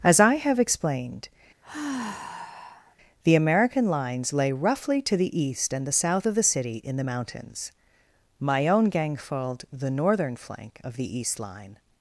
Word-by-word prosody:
As 175 0 +8
I 220 +6 +8
have 285 -4 0
explained, 145 - -1 1.9
the 165 -1 +7
American 215 - +3
lines 125 -6 -2
lay 140 -1 +1
roughly 265 - 0
to 210 - +1
the 185 -2 -1
east 135 -4 -1
and 135 +1 -4
the 145 - -6
south 180 +8 +2
of 220 - +1
the 225 - +2
city 120 - +2
in 135 -1 -6
the 135 - -3
mountains. 125 -3 -7 0.7
My 140 +1 +1
own 210 +5 +5
Gang 155 -6 -2
followed 130 -3 -7
the 135 -1 -5
northern 150 - 0
flank 115 -2 -16
of 125 -2 -11
the 125 -2 -6
east 115 -1 -2
line. 100 0 -13
140 Hz, 160 wpm, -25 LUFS, 125-190 Hz, 1.9 s, As